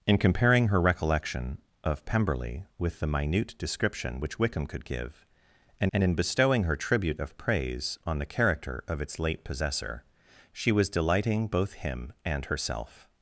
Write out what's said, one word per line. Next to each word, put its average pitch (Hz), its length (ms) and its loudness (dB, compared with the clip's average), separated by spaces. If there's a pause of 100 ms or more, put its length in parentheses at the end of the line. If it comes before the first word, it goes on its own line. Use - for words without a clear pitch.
In 104 100 6
comparing 120 520 6
her 98 120 4
recollection 78 760 0 (240)
of 73 220 -4
Pemberley 73 600 -2 (140)
with 85 200 -4
the 80 80 -2
minute 76 520 0
description 71 600 -4
which 73 200 -6
Wickham 110 260 0
could 67 180 -10
give, 60 440 -10 (520)
and 98 120 2
and 98 120 2
in 90 120 4
bestowing 123 500 2
her 78 120 0
tribute 82 420 0
of 73 200 -8
praise 64 680 -4
on 78 140 -2
the 73 80 -4
character 82 600 -2
of 78 140 -4
its - 180 -8
late 80 240 -2
possessor, 65 640 -6 (480)
she - 180 0
was 104 200 4
delighting 104 560 2
both 98 260 0
him 62 400 -6 (140)
and 73 200 -2
herself. - 600 -6 (120)